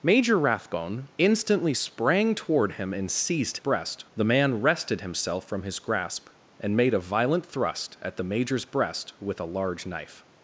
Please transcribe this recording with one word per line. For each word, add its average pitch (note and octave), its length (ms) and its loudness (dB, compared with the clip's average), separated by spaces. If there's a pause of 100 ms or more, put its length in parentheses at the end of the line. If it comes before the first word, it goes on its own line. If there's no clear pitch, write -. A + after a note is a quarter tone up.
Major A3 360 6
Rathbone A2 680 0 (100)
instantly F#3+ 560 4
sprang F#3 580 2
toward C#3 400 2
him F#2+ 180 -4
and F#2+ 200 -2
seized - 460 -2
breast; - 580 -4
the A2 120 0
man B2+ 340 4
wrested B2 400 0
himself F2+ 500 -6
from G2 140 -6
his F#2+ 160 -8
grasp, F#2+ 500 -4 (300)
and G#2 180 -2
made B2 160 4
a G#2 60 2
violent A2+ 480 0
thrust - 560 -4
at F#2 140 -8
the F#2 80 -4
Major's A#2 400 -2
breast - 560 -4
with G2 180 -6
a F2+ 60 -6
large F2+ 420 -4
knife. E2 380 -10 (180)